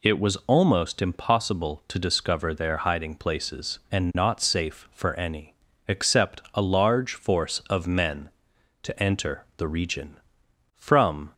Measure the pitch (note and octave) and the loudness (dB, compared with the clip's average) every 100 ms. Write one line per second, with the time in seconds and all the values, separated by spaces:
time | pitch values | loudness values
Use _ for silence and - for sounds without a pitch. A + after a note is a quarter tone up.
0 | A2 G2 G2+ F#2+ - C#3+ F#3 F#2 E2 - | 2 2 0 -2 2 4 6 4 0 -2
1 | F#2 - - A#2 - F#2 D#2+ D2+ - G2 | -4 -4 2 2 2 -4 -4 -8 -8 -4
2 | F2+ - - E2 E2 D#2 D#2+ D#2 F2 E2+ | -2 -2 -2 -2 -2 -2 -4 -2 -2 -2
3 | D#2 D#2 E2+ D#2 - - - - _ G2 | -4 -6 -4 -4 -6 -10 -10 -12 _ -2
4 | F2+ F2 G2+ A2 - F#2 D#2+ - - - | 0 0 0 0 -2 0 -2 -8 -20 -4
5 | F2+ E2 F2 D#2 D#2 _ _ _ - G2 | -4 -2 -6 -6 -12 _ _ _ -6 -2
6 | - A#2+ G2 - - - F#2+ F#2+ G#2 B2 | 2 2 2 -4 -6 -2 2 4 4 2
7 | B2+ - - F2+ D2+ - - G2 E2+ F2+ | -2 -6 0 0 0 -6 -4 -2 0 0
8 | E2+ D2 D2 _ _ _ _ _ - - | 0 -4 -14 _ _ _ _ _ -12 -2
9 | G2+ G2+ D#2 C#2 - - D#2+ E2 F2 - | 0 0 -2 -6 -12 -8 -4 -2 -4 -6
10 | - D2+ _ _ _ _ _ _ - D3 | -10 -18 _ _ _ _ _ _ 4 4
11 | G2+ D2+ D2+ | 4 0 -10